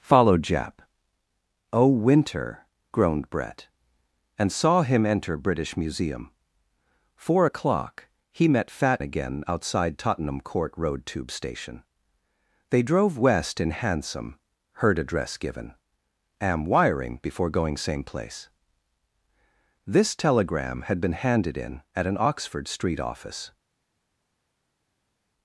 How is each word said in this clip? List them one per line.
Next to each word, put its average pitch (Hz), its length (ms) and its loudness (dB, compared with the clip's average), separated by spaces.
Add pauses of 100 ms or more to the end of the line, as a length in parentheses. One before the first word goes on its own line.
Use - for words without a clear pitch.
Followed 113 400 6
Jap 71 380 -4 (920)
("Oh, 120 160 6
Winter!" 113 760 2 (260)
groaned 82 380 2
Brett) - 380 -8 (720)
and 98 140 0
saw 170 300 2
him 120 240 4
enter 98 320 0
British 80 400 -4
Museum. 78 540 -4 (840)
Four 175 300 2
o'clock - 640 -2 (240)
he 165 160 4
met 123 240 4
fat 131 320 0
again 71 440 -4
outside 85 520 -2
Tottenham 76 420 -2
Court 80 360 -4
Road 73 300 -2
Tube 64 240 -10
Station. 60 540 -12 (840)
They 123 120 4
drove 165 360 2
west 110 420 2
in 82 100 2
hansom. 76 680 -4 (420)
Heard 101 180 4
address 73 380 -4
given. 60 380 -10 (640)
Am 85 260 0
wiring 82 560 0
before 85 280 -4
going 80 260 0
same 71 260 -4
place." - 460 -12 (1400)
This 180 280 2
telegram 82 680 0
had 95 180 -2
been 87 120 0
handed 90 440 0
in 65 260 -8 (120)
at 90 120 -2
an 98 120 -2
Oxford 107 480 -2
Street 85 320 -4
office. - 540 -10 (1900)